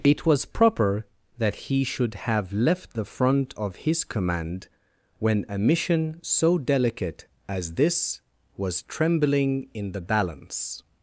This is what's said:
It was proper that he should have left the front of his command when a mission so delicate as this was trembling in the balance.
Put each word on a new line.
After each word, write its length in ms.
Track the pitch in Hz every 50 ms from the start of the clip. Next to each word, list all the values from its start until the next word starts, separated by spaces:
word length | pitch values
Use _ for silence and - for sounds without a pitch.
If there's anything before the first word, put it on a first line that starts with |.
| -
It 220 | 139 147 - -
was 200 | 165 151 139 -
proper 600 | - - - 226 226 220 - 110 98 98 107 - _ _ _ _ _ _
that 180 | - 113 104 98 - -
he 160 | - 135 135 135
should 320 | - - - 123 113 110
have 360 | - - 120 113 107 98 90
left 420 | 98 104 117 147 180 180 - - -
the 120 | 113 104
front 480 | - - - 127 127 135 139 135 - -
of 220 | - 107 98 92
his 260 | - - 151 165 - -
command 640 | _ - 104 92 90 85 85 82 82 90 92 - _ _ _ _ _ _ _ _ _ _ _
when 260 | 107 110 110 104 90 -
a 100 | 101 98
mission 600 | 101 117 131 - - - 170 160 160 156 160 -
so 360 | - - - - 160 165 180
delicate 720 | 170 131 135 139 131 123 117 - - 101 85 80 - - _ _ _ _
as 280 | - 98 95 87 82 82
this 460 | 104 139 170 165 - - - - - _ _ _ _ _ _ _
was 260 | - 98 92 85 -
trembling 880 | - - - - 156 165 170 160 147 143 139 139 139 135 135 135 - - _
in 200 | 107 101 98
the 80 | 90 98
balance. 800 | 85 - 110 107 98 87 76 67 - - - - - - - - _ _ _ _